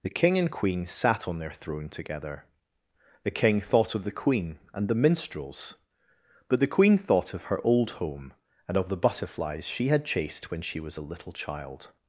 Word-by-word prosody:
The - - -4
king 175 +1 +4
and 175 -2 +1
queen 90 -3 -2
sat 115 +3 +4
on 90 -2 -4
their 80 -1 -8
throne 75 -2 -8
together. 75 -1 -9 0.8
The - - -2
king 105 -2 +3
thought 105 +2 +3
of 110 -3 -3
the 105 - -4
queen 100 - -1 0.2
and 100 0 -3
the 115 - +1
minstrels; 155 +7 +1 0.7
but 125 - +3
the 140 - +2
queen 200 +2 +8
thought 95 - +1
of 85 -3 -10
her - - -3
old 120 -1 +3
home, 70 -3 -8 0.3
and - - -1
of 95 -1 -1
the 95 - -3
butterflies 80 -2 -1
she 125 +2 0
had 150 0 +3
chased 80 - 0
when 85 -1 -7
she 80 - -2
was 80 -1 -6
a 75 0 -10
little 85 - -11
child. 70 -2 -8
95 Hz, 195 wpm, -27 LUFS, 80-120 Hz, 0.8 s, queen